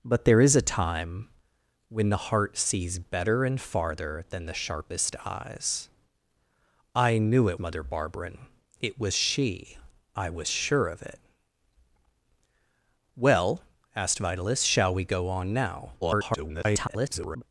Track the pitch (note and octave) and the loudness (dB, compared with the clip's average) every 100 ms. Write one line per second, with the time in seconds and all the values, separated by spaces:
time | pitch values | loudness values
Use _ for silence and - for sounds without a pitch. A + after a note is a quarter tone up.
0 | B2 A#2 - A2+ C#3 C3+ - - E2+ E2 | 0 4 8 8 10 6 4 -2 -2 -2
1 | E2 F2+ - _ _ _ _ _ _ A2 | -6 -10 -12 _ _ _ _ _ _ 0
2 | G#2 G2 - A2 G2+ - - G2+ F2 F2+ | 2 0 2 2 2 -2 -2 -2 -2 -6
3 | - F2+ G2 A#2+ C3 C3 - F#2+ E2 D#2+ | -6 -2 2 2 0 -2 -2 -2 -2 -4
4 | D2+ D2+ - F#2 E2 - - D#2 - F2 | -8 -8 -10 -10 -8 -8 -6 -8 -6 -4
5 | - - - - - - - - - _ | -4 -4 -10 -10 -10 -6 -4 -4 -8 _
6 | _ _ _ _ _ _ _ _ _ B2 | _ _ _ _ _ _ _ _ _ 2
7 | B2 A2+ G#2+ B2 G#2+ F2 E2+ D#2+ D2 E2 | 2 4 4 4 4 0 -6 -6 -6 -6
8 | D#2 F2 F2 - - _ _ _ A#2 - | -6 -6 -10 -12 -20 _ _ _ -8 -2
9 | G2+ - - - C3 F2 - - - _ | -2 0 0 0 -2 -4 -12 -20 -20 _
10 | _ - F2+ E2+ D#2 - - C#3+ F2 - | _ -8 -6 -6 -4 -4 0 0 0 -4
11 | - - _ _ _ _ _ _ _ _ | -14 -16 _ _ _ _ _ _ _ _
12 | _ _ _ _ _ _ _ _ _ _ | _ _ _ _ _ _ _ _ _ _
13 | _ - B2+ G2+ F2+ E3 - _ _ - | _ 2 4 6 4 -2 -8 _ _ -6
14 | F#2 - F2+ F2+ F#2 B2+ - - F#2+ F#2 | -2 -2 -2 -2 -2 0 2 4 4 2
15 | F2+ F#2 F2+ F#2 F#2 A#2 G#2+ F2 - - | 0 -2 0 -2 -2 -2 -2 -6 -14 -4
16 | E2 G#2 - A2+ D#2+ D#2+ G#2+ G#2 - G#2 | 0 0 0 -4 -4 -2 2 2 0 -2
17 | C#3 - F2+ E2 - | -4 -4 -8 -10 -12